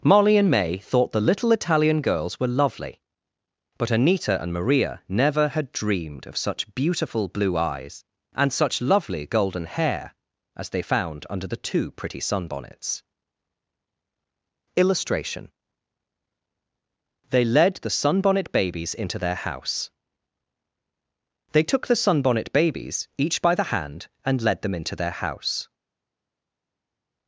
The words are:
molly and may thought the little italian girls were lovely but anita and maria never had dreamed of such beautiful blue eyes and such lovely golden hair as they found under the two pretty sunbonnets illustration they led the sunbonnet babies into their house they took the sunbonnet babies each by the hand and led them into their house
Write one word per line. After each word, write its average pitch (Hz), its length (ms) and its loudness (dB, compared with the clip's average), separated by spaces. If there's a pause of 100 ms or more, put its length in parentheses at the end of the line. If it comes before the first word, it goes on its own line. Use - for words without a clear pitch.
molly 208 340 6
and 202 120 4
may 95 280 2
thought - 340 2
the 107 100 0
little 196 300 2
italian 156 500 2
girls 90 380 -2
were 127 80 0
lovely 123 520 -2 (760)
but - 140 -2
anita 120 500 2
and 87 100 -4
maria 90 560 0
never 143 420 2
had 151 220 -4
dreamed 82 540 -2
of - 120 -10
such - 360 -6
beautiful 131 540 -2
blue 95 280 0
eyes 71 480 -4 (320)
and 139 160 2
such - 300 0
lovely 123 460 0
golden 95 380 0
hair 107 500 -4 (420)
as 95 120 -10
they 92 120 -2
found 85 500 -4
under 95 200 -4
the 110 80 -4
two 110 360 -2
pretty 78 280 -10
sunbonnets - 840 -6 (1700)
illustration 175 760 0 (1800)
they 127 140 4
led 147 360 4
the 110 100 -6
sunbonnet 190 600 0
babies 87 420 -2
into 107 240 -4
their 90 160 0
house - 560 -6 (1600)
they 156 140 4
took 262 240 0
the 240 80 4
sunbonnet 135 560 2
babies 139 560 0 (100)
each 160 240 0
by 175 140 4
the 190 180 -2
hand 76 320 -6 (180)
and 131 160 0
led 110 220 2
them 98 140 -2
into - 180 -6
their 85 160 -2
house - 580 -6 (1600)